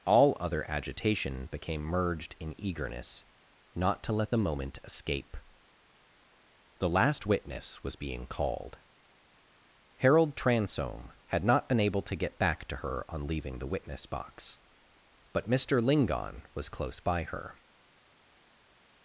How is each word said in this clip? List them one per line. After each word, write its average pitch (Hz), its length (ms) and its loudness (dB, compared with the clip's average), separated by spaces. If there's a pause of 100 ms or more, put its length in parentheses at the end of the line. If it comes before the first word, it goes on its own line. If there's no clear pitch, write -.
All 120 340 6
other 82 300 -2
agitation 71 800 -2
became 76 320 -6
merged 85 560 -2
in 78 180 -6
eagerness 73 680 -4 (480)
not 90 300 0
to - 80 -2
let 107 220 0
the 120 60 2
moment 73 460 -2
escape. - 540 -2 (1400)
The 90 100 2
last 101 380 2
witness - 560 -2
was 71 120 -2
being 64 300 -6
called. - 540 -4 (1160)
Harold 147 380 6
Transome 78 760 0 (160)
had 85 160 0
not 120 260 2
been 123 100 4
able 101 240 2
to - 120 -4
get 85 240 -6
back 85 300 0
to 73 80 -6
her 65 320 -6
on 73 180 -4
leaving 71 320 -4
the 67 80 -6
witness 73 400 -6
box, - 520 -6 (760)
but 95 160 -2
Mister 131 320 4
Lingon 92 640 2 (120)
was - 140 -2
close - 300 -4
by 87 260 0
her. - 340 -10 (1500)